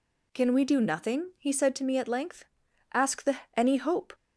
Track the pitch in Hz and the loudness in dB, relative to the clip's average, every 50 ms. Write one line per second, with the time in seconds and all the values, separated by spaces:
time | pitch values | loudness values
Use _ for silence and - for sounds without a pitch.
0 | _ _ _ _ _ _ _ - 254 247 247 269 277 262 294 269 226 165 156 170 | _ _ _ _ _ _ _ 0 0 2 4 2 2 2 2 2 2 0 -2 -2
1 | - 220 240 285 359 370 _ _ - 285 269 - 294 269 269 - 269 262 262 262 | -4 -4 -4 -4 -6 -8 _ _ -4 -4 0 2 2 0 0 0 -4 -2 -2 -2
2 | 240 226 233 254 294 349 - - - _ _ _ _ _ _ _ _ _ - 233 | -2 -2 -4 -4 -4 -8 -12 -18 -20 _ _ _ _ _ _ _ _ _ 0 0
3 | 262 269 - - - 285 269 - - _ _ 226 240 254 277 254 254 285 359 - | 0 0 -2 -2 -2 -2 -2 -2 -8 _ _ 2 2 2 2 2 0 0 -2 -2
4 | - _ - _ _ _ _ | -4 _ -20 _ _ _ _